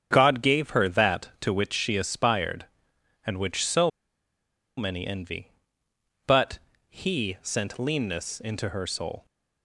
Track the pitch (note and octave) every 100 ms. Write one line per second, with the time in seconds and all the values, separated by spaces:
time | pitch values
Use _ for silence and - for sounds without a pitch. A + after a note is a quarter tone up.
0 | _ C3+ C#3 B2+ C3+ D3 D3+ - F#2+ F2+
1 | G#2 F2 - _ - G2 G2+ - - G2+
2 | F#2 - A#2+ G#2+ E2 - - _ _ _
3 | _ _ - F#2 F#2+ - - - E3+ _
4 | _ _ _ _ _ _ _ - G2+ F2+
5 | F2+ G2 F2 F2 - _ _ _ _ _
6 | _ _ - C3+ A#2 - _ _ _ -
7 | F#3+ F3 G#2 F2+ - A#2+ G2+ - B2+ D#3
8 | G#2+ E2+ - - A2 G#2+ G#2 G2 F2+ -
9 | E2 - _ _ _ _